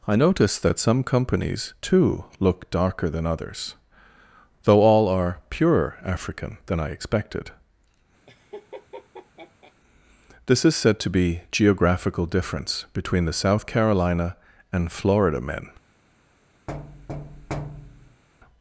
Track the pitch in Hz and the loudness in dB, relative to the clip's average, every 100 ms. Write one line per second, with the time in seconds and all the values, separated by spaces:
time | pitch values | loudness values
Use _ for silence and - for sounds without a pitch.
0 | - 107 160 196 107 - 87 85 - 127 | 0 4 4 4 2 2 0 0 2 0
1 | 131 123 127 90 90 87 - - - 185 | 2 -2 0 -2 -2 -6 -8 -12 2 4
2 | 123 - - - 95 90 - 87 92 - | 4 0 -8 0 0 0 -4 0 0 0
3 | 85 80 82 82 - - - - _ _ | -4 -2 -2 -4 -6 -12 -14 -14 _ _
4 | - _ - - _ _ - 104 110 110 | -20 _ -20 -20 _ _ 4 6 8 6
5 | 104 92 87 90 _ - 165 127 69 - | 4 2 0 -4 _ 0 2 4 0 -4
6 | - 90 - - - 110 - 87 73 - | -6 -6 -6 -10 -12 -12 -6 -4 -4 -8
7 | - 107 - - - - _ _ _ _ | -4 -4 -4 -10 -10 -20 _ _ _ _
8 | _ _ _ _ _ - _ - _ - | _ _ _ _ _ -20 _ -20 _ -20
9 | _ - _ - - _ - _ _ _ | _ -20 _ -20 -20 _ -20 _ _ _
10 | _ _ _ - - 127 160 - 117 104 | _ _ _ -14 0 2 2 2 0 0
11 | 107 92 87 85 - - 104 92 87 90 | -2 0 0 -2 -8 2 2 4 2 2
12 | 101 92 85 92 - 78 - - - - | -4 -4 -2 -2 -4 -8 -8 -10 -8 -10
13 | - 90 82 - 98 107 - 117 110 101 | -2 -2 0 0 0 0 0 0 2 2
14 | 87 85 85 - _ _ _ 90 85 - | 2 0 -4 -8 _ _ _ -4 -4 -2
15 | 98 104 92 67 65 - - - _ _ | 0 2 2 0 -6 -10 -12 -20 _ _
16 | _ _ _ _ _ _ - - - - | _ _ _ _ _ _ -14 -14 -14 -20
17 | - - - - - - - - - - | -14 -14 -14 -20 -10 -10 -10 -16 -20 -20
18 | - _ _ _ _ _ | -20 _ _ _ _ _